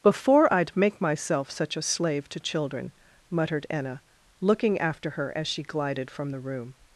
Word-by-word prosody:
"Before 270 +8 +7
I'd 180 -3 +2
make 205 +2 +3
myself 150 -4 0
such 160 -3 -3
a 160 - -4
slave 150 -3 0
to - - -8
children!" 145 - -4 0.4
muttered 160 -3 -1
Enna, 135 -3 -5 0.4
looking 210 0 +3
after 165 0 -2
her 145 0 -5
as 155 0 -3
she 160 - -2
glided 140 -3 -4
from 145 -1 -7
the 135 -1 -7
room. 130 -1 -9
155 Hz, 175 wpm, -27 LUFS, 140-175 Hz, 0.4 s, Before